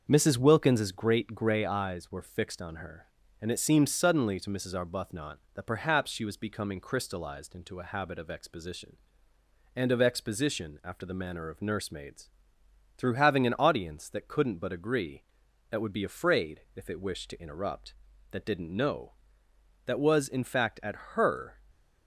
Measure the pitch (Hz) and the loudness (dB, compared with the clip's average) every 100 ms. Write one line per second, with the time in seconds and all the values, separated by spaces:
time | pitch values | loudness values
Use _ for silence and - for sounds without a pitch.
0 | - 147 160 123 135 156 143 120 104 92 | 6 6 6 6 6 8 6 4 2 0
1 | 113 117 - 104 110 107 98 101 98 90 | 2 2 0 -2 0 2 0 -2 -2 -6
2 | - 92 - - 107 - 87 85 - - | -8 -12 -6 -4 -4 -6 -10 -10 -14 -16
3 | - _ _ _ 110 117 - 156 143 - | -20 _ _ _ -2 0 4 6 6 4
4 | 175 160 113 95 - 98 95 90 87 95 | 4 4 2 0 -4 -6 -6 -6 -4 -6
5 | 85 87 76 73 _ - - 110 156 151 | -6 -10 -12 -14 _ -14 -6 -4 2 0
6 | - - 107 - 107 - 101 95 - 131 | 0 -6 -6 -6 -8 -4 -4 -6 -4 -4
7 | - 92 78 71 - 92 85 90 85 101 | -4 -8 -8 -10 -12 -16 -12 -12 -8 -8
8 | 90 87 80 80 - 85 85 85 - - | -6 -10 -10 -12 -12 -12 -12 -12 -16 -20
9 | _ _ _ _ _ _ _ 127 127 120 | _ _ _ _ _ _ _ -4 0 4
10 | 123 - - 104 143 - 80 73 90 90 | 4 2 -6 -2 -2 -2 -8 -10 -12 -10
11 | 90 92 90 87 80 78 104 104 - 76 | -8 -6 -6 -6 -8 -6 -2 -2 -4 -10
12 | 71 - - _ _ _ _ _ _ _ | -12 -18 -20 _ _ _ _ _ _ _
13 | 127 120 147 139 123 - 156 143 85 76 | 0 6 6 6 4 6 4 4 -2 -10
14 | - 104 - - 135 85 92 90 101 127 | -8 -10 -4 0 0 0 -6 -6 -2 -2
15 | 82 69 _ _ _ _ _ 113 110 101 | -2 -10 _ _ _ _ _ -2 -2 -2
16 | 98 - 170 147 80 78 _ - - 87 | -4 0 2 2 0 -10 _ -14 -10 -6
17 | 95 87 - - 82 78 98 67 - - | -6 -6 -10 -12 -12 -6 -6 -6 -14 -20
18 | - - _ 98 - 90 80 95 139 69 | -20 -20 _ -8 -4 -4 -4 -2 -2 -2
19 | 60 _ _ _ _ _ _ _ - 120 | -10 _ _ _ _ _ _ _ -6 2
20 | 147 156 139 127 120 131 113 - 107 - | 4 4 2 -4 -2 0 0 -2 -8 -8
21 | - - 190 64 - - - _ _ _ | -6 2 2 2 -8 -18 -20 _ _ _